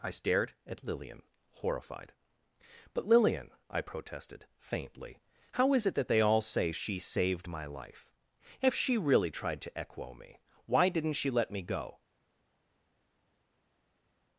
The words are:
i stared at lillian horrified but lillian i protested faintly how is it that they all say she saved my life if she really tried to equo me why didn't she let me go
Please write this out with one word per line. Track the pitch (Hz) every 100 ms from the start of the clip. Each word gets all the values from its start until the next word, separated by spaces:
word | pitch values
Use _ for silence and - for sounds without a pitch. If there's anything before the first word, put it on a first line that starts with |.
i | 95
stared | - 98 92 120 _ -
at | 113
lillian | 123 76 65 57 _ _ _
horrified | - 95 67 - 50 50 _ _ _ _ _ - - -
but | -
lillian | 196 233 202 80 62 _ _
i | 85
protested | - 80 - 71 - - - _
faintly | - 95 65 - 58 - _ _ _
how | - 269
is | 269 202
it |
that | 147 127
they | 110
all | 107 110
say | - 117 87
she | 82 - 92
saved | - 101 92 90 -
my | 80 73
life | 71 58 - - _ _ _ - -
if | 262 -
she | - 240
really | 151 123 87
tried | - 92 78
to | -
equo | - 78 - 64 62
me | 50 - _ _ -
why | 123 185
didn't | 170 156
she | 147 139
let | 120 -
me | 101
go | 92 90 62 - _ _ _ _ _ _ _ _ _ _ _ _ _ _ _ _ _ _ _ _ _ _ _